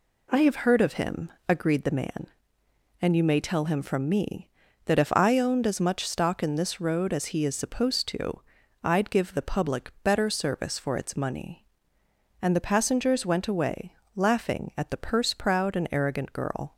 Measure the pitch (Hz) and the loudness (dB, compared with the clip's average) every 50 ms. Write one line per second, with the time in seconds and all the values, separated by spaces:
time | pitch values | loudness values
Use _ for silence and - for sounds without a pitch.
0 | _ _ _ _ _ - - 269 311 294 - - - 240 240 233 208 175 - - | _ _ _ _ _ 0 2 4 4 4 4 2 4 4 6 6 4 2 2 -2
1 | - - - - 165 165 - _ _ - 175 - - 165 151 143 - 139 135 135 | -4 -4 -4 -6 -8 -10 -12 _ _ 0 0 2 2 2 2 2 2 0 0 0
2 | 123 - - - - - _ _ _ _ _ _ _ _ _ _ _ _ _ _ | -2 -4 -8 -10 -12 -12 _ _ _ _ _ _ _ _ _ _ _ _ _ _
3 | - 175 170 170 165 160 151 151 151 - 185 156 151 160 160 139 135 - - 135 | 2 2 4 4 4 4 2 2 0 0 -2 -2 0 0 -2 -2 -2 -2 -4 -2
4 | 135 147 190 208 - - - - - _ _ _ _ _ _ _ _ - 160 147 | 0 0 0 0 0 -2 -6 -10 -12 _ _ _ _ _ _ _ _ 2 4 4
5 | 147 - - - 185 214 254 262 247 254 254 254 233 214 196 - 180 180 - - | 4 4 4 4 4 4 4 4 2 2 0 2 0 0 0 2 0 0 0 -2
6 | - - - - 170 170 185 - - 156 147 151 180 - - - 180 165 160 170 | -6 -6 -2 0 0 0 0 -2 -2 -2 0 0 -2 -2 -4 -4 -2 -2 0 0
7 | 185 190 180 147 - - - 156 151 143 135 - - - - - 240 262 254 - | -2 -2 -2 -4 -4 -4 -2 -2 -2 -2 -2 -4 -8 -8 -2 -2 -2 0 0 -2
8 | - - - - - - - - _ _ _ _ _ _ _ _ - 165 170 185 | -4 -4 -6 -4 -4 -4 -6 -8 _ _ _ _ _ _ _ _ -2 2 2 2
9 | 208 - - 196 180 - - - - - - 202 175 143 131 123 - - - - | 0 2 0 0 0 0 -4 -6 -4 -2 -2 -2 0 0 -2 -4 -6 -12 -20 -4
10 | _ 196 202 208 214 214 - - - 147 127 - - 165 - - - 147 127 - | _ 0 2 2 0 -2 -2 -2 -2 -2 -2 -2 -6 -8 -8 -6 -4 -4 -4 -4
11 | - - - 143 139 131 127 151 - - 170 _ _ _ _ _ _ _ _ _ | -4 -6 -6 -4 -4 -4 -6 -8 -10 -12 -14 _ _ _ _ _ _ _ _ _
12 | _ _ _ _ _ _ _ _ - 180 175 175 - - 202 214 220 - 262 254 | _ _ _ _ _ _ _ _ 0 2 2 2 2 2 2 2 4 2 0 2
13 | - 262 262 247 - 180 170 175 - - 202 175 151 123 - - - 180 _ _ | 4 2 2 2 2 0 0 0 0 -2 -2 0 0 -2 -2 -6 -12 -16 _ _
14 | _ _ _ 196 190 208 240 226 - - - - - - - - - _ - - | _ _ _ 0 2 2 2 2 0 -4 -4 -4 -6 -8 -6 -6 -4 _ -6 -8
15 | - - - 226 240 - - - - 208 185 185 190 196 196 180 170 - - 143 | -4 -2 0 0 0 -2 -4 -2 0 0 0 2 0 0 -2 -2 -2 0 0 0
16 | 139 139 139 143 139 - _ - 131 - - - 139 143 _ | 0 0 -2 -4 -8 -6 _ -6 -6 -6 -6 -8 -10 -10 _